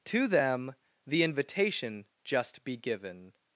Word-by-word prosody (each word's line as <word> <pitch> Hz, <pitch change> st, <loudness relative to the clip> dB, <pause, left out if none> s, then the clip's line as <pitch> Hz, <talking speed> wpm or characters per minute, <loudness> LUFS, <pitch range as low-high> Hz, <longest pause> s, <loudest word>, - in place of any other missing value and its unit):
To 250 Hz, +5 st, +2 dB
them 130 Hz, -, +2 dB, 0.3 s
the 155 Hz, +5 st, +4 dB
invitation 140 Hz, -, 0 dB, 0.2 s
just 125 Hz, 0 st, -1 dB
be 130 Hz, -2 st, -6 dB
given. 95 Hz, -5 st, -7 dB
130 Hz, 120 wpm, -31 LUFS, 110-160 Hz, 0.3 s, the